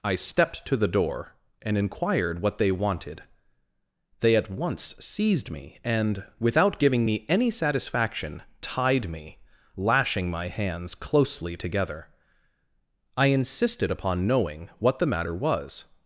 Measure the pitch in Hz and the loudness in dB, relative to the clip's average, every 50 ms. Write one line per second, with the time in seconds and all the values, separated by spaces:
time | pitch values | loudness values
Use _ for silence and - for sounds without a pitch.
0 | - 104 98 95 - - - - 165 - - - - - 135 113 107 87 92 101 | 0 -2 0 0 0 0 4 2 2 2 0 -14 -4 -4 0 0 0 2 2 2
1 | 87 76 67 64 - - _ _ _ _ _ _ - 110 107 101 101 98 - - | 0 0 -2 -6 -10 -12 _ _ _ _ _ _ -4 -2 0 0 0 -2 -4 -4
2 | 170 196 196 131 90 85 85 87 92 104 - - 110 98 95 90 104 104 92 82 | -2 0 0 0 0 -2 -4 -2 -2 -2 0 2 0 0 2 0 0 -2 -2 -4
3 | - 73 80 - - _ - _ _ _ _ _ _ _ _ _ _ _ _ _ | -6 -12 -14 -14 -18 _ -20 _ _ _ _ _ _ _ _ _ _ _ _ _
4 | _ _ _ _ - 113 113 110 101 107 95 107 165 170 107 - - - - - | _ _ _ _ 4 4 4 4 2 0 -6 -4 -4 -4 -4 -4 -4 -6 -4 -4
5 | - - - - 214 220 196 139 - - 78 71 67 76 - - - 117 117 110 | -2 -2 0 2 2 2 2 2 0 -4 -10 -10 -12 -16 -20 -8 -4 -2 0 2
6 | 107 107 104 98 - - _ _ 113 117 113 156 180 202 - - 147 135 131 120 | 2 0 0 -2 -6 -14 _ _ 0 2 4 6 4 4 2 4 2 4 4 4
7 | 117 113 107 107 - - 165 214 254 240 208 - 170 147 143 131 - - - 123 | 2 2 0 -2 0 0 2 2 2 0 0 0 -2 0 0 -2 -4 -2 -2 -2
8 | 113 107 - - - 76 73 76 - - - _ - - - 127 127 131 135 131 | -2 -2 -2 -6 -8 -8 -8 -10 -14 -18 -14 _ -10 -6 -4 0 2 2 2 2
9 | 110 85 80 80 78 78 - - - - _ _ _ _ _ 92 95 107 120 135 | 0 -2 -8 -8 -10 -16 -18 -20 -20 -20 _ _ _ _ _ -2 2 2 4 4
10 | 131 - - 104 90 90 85 82 87 90 - - 104 92 82 85 87 87 - - | 2 0 -2 -2 -2 -2 -2 -4 -6 -6 -4 -4 -4 -4 -4 -4 -4 -6 -6 -6
11 | - - - 147 139 - - - 82 87 85 82 - 90 85 98 95 82 78 78 | -4 2 4 4 4 4 0 -4 -4 -8 -6 -6 -6 -2 -2 -2 -2 -2 -4 -12
12 | - _ _ _ _ _ _ _ _ _ _ _ _ _ _ _ _ _ _ _ | -12 _ _ _ _ _ _ _ _ _ _ _ _ _ _ _ _ _ _ _
13 | _ _ _ 127 135 139 139 135 123 - - - 240 233 - - - 87 92 - | _ _ _ 2 4 4 4 4 2 0 0 0 0 0 2 0 0 -2 -2 -2
14 | - 95 90 90 92 107 131 127 98 78 76 78 98 - - _ 101 123 139 - | 0 -2 0 2 2 2 2 2 0 0 -4 -10 -14 -16 -10 _ 0 0 2 2
15 | 180 151 104 82 85 85 85 90 123 156 127 80 71 71 - - - _ _ _ | 0 0 0 -2 -2 -4 -4 -2 -2 -2 -2 -2 -4 -8 -10 -12 -12 _ _ _
16 | _ | _